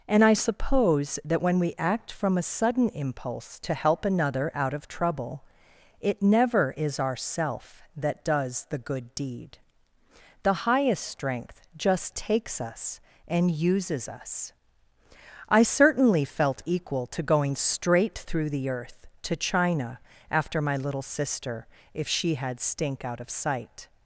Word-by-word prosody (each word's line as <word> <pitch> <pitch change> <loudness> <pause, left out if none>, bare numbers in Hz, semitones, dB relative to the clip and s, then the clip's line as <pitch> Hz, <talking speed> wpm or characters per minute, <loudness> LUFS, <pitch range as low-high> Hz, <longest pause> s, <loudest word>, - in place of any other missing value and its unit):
And 210 +1 +7
I 220 0 +9
suppose 200 - +2
that 165 +2 0
when 180 0 +3
we 170 -1 0
act 210 +7 -1
from 195 -3 0
a 175 - 0
sudden 230 +5 +2
impulse 140 -8 -7
to - - -3
help 155 +5 +1
another 155 -7 +1
out 135 -1 -1
of 145 0 -7
trouble, 155 -4 -4 0.6
it 205 0 -1
never 210 - +5
is 150 -2 -2
ourself 130 -3 -3
that 150 0 -4
does 140 -6 -1
the 150 - -4
good 125 -1 -7
deed. 135 -4 -8 0.8
The 195 - +5
Highest 240 - +2
Strength 130 -4 -7
just 185 +2 0
takes 220 +1 -1
us 115 0 -6 0.3
and 175 +2 +2
uses 170 - 0
us. - - -8 1.0
I 215 +2 +8
certainly 250 - +6
felt 140 -1 -1
equal 160 -7 -2
to 165 - -5
going 145 -2 +2
straight 175 - +3
through 160 -3 -3
the 135 -2 -3
earth 125 -1 -8 0.2
to 170 - -2
China 165 -8 0 0.3
after 155 +1 +1
my 145 -1 0
little 135 0 -4
sister, 130 -4 -5 0.3
if 155 -1 -5
she 165 -2 +1
had 130 -4 -5
stink 135 +3 -2
out 120 -2 -6
of 120 - -12
sight. - - -5
155 Hz, 145 wpm, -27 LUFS, 135-190 Hz, 1.0 s, I